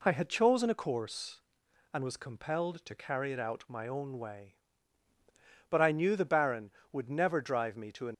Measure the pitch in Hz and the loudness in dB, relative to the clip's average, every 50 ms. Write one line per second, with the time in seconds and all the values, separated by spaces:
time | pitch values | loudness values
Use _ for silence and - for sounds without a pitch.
0 | - 196 160 123 170 - - - 226 240 254 247 240 233 214 - - 165 123 117 | 4 4 2 2 -2 -2 2 6 6 6 6 6 4 0 0 0 0 -2 -2 -2
1 | 110 107 - - - - - - _ _ _ _ _ _ _ _ _ _ - 151 | -2 -4 -8 -10 -10 -12 -14 -18 _ _ _ _ _ _ _ _ _ _ -4 -4
2 | 131 127 123 - - 135 117 101 - - 156 165 170 175 175 165 _ - - - | -4 -4 -6 -8 -10 -12 -12 -10 -4 -2 0 0 0 -2 -4 -8 _ -14 -14 -12
3 | - - 139 131 135 139 135 127 117 113 117 - - - 123 113 110 120 131 143 | -6 -4 -2 -2 -2 -2 -2 -2 -2 -4 -4 -6 -8 -10 -8 -6 -6 -4 -4 -6
4 | 143 139 131 120 117 107 104 101 101 95 _ _ _ _ _ _ _ _ _ _ | -6 -6 -8 -8 -8 -10 -10 -12 -16 -20 _ _ _ _ _ _ _ _ _ _
5 | _ _ _ _ _ _ _ _ _ - - - _ _ 170 156 160 160 151 156 | _ _ _ _ _ _ _ _ _ -20 -20 -20 _ _ 4 6 6 6 6 4
6 | 170 196 214 190 180 139 160 156 147 139 120 113 107 101 _ - _ _ - 139 | 2 2 2 2 2 4 4 4 4 4 0 -2 -6 -12 _ -20 _ _ -6 -6
7 | 123 117 143 156 180 185 170 151 120 - 135 120 117 113 101 113 107 107 101 - | -6 -4 0 0 2 2 2 0 0 0 0 0 0 -2 -4 -8 -12 -12 -10 -8
8 | 131 117 110 | -8 -6 -6